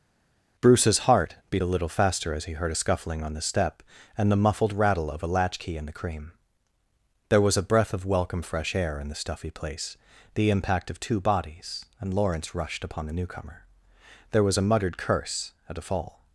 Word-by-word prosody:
Bruce's 120 -5 +8
heart - - +4 0.2
beat 95 -1 +1
a 90 - 0
little 90 -2 -1
faster 90 -4 +1
as 75 +1 -6
he 80 - -8
heard 85 +1 -3
a 80 - -2
scuffling 80 -1 -1
on 75 0 -6
the 80 - -8
step - - 0 0.3
and 105 -1 +2
the 100 0 +4
muffled 105 0 +3
rattle 100 -7 +2
of 75 +3 -9
a - - -2
latchkey 90 -1 -1
in 75 - -8
the 75 - -10
cream. 80 -2 -9 1.0
There 105 -1 +7
was 100 -1 +4
a 100 - +2
breath 110 +3 +3
of 95 -3 -5
welcome 90 -3 -1
fresh 80 +2 -3
air 80 -6 -2
in 70 +1 -9
the 75 - -10
stuffy - - -6
place, - - -8 0.4
the 105 0 +4
impact 95 -3 0
of 90 - -13
two 110 -4 -1
bodies, 90 -4 -2
and 95 -1 -5
Lawrence 90 -5 -1
rushed - - -5
upon 80 -3 -7
the 75 - -9
newcomer. 90 +1 -8 0.6
There 105 -2 +4
was 100 -1 +3
a 100 0 +2
muttered 100 -6 +2
curse - - -2
and - - -11
a - - -7
fall. - - -6
90 Hz, 200 wpm, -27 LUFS, 80-100 Hz, 1.0 s, Bruce's